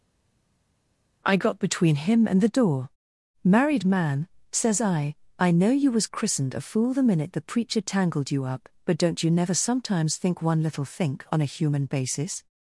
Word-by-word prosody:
"I 195 0 +5
got 215 +1 0
between 175 -5 +2
him 220 +9 +3
and 190 0 +3
the 235 - +4
door. 155 - +1 0.6
"'Married 245 +3 +4
man,' 165 -6 +1 0.2
says 230 -3 +2
I, 155 -9 -1 0.2
'I 180 -1 +3
know 180 +6 +4
you 280 0 +3
was 220 -6 +1
christened 140 - -2
a - - -7
fool 220 - -1
the 275 - +1
minute 180 - +1
the 160 - -4
preacher 225 +7 -2
tangled 170 -8 -2
you 135 -2 -1
up, 130 0 -8 0.2
but 180 -4 0
don't 170 0 0
you 165 - +2
never 175 +2 +1
sometimes 190 - 0
think 180 -4 -3
one 165 -1 +1
little 150 -2 -4
think 145 0 -5
on 160 - +1
a 140 -4 -2
human 145 -3 -1
basis? 140 +5 -4
175 Hz, 180 wpm, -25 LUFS, 150-215 Hz, 0.6 s, I